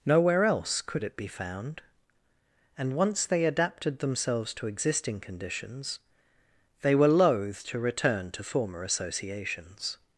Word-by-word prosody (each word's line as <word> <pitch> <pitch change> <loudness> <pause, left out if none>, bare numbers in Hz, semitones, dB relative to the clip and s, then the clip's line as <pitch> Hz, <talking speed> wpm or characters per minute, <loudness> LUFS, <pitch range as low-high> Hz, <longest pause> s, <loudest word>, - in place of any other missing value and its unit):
Nowhere 175 +6 +6
else 220 -5 +2
could - - -5
it - - -6
be - - -7
found, 95 - -8 0.9
and 130 -1 -3
once 195 +5 +2
they 175 -3 +2
adapted 155 -2 0
themselves 125 -4 -1
to - - -8
existing 115 0 -1
conditions, 95 +8 -7 0.8
they 140 0 +5
were 145 +1 +8
loath 135 - +5
to 120 - -5
return 115 -6 0
to 105 - -9
former 95 -7 -3
associations. 95 0 -4
125 Hz, 130 wpm, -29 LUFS, 100-155 Hz, 0.9 s, were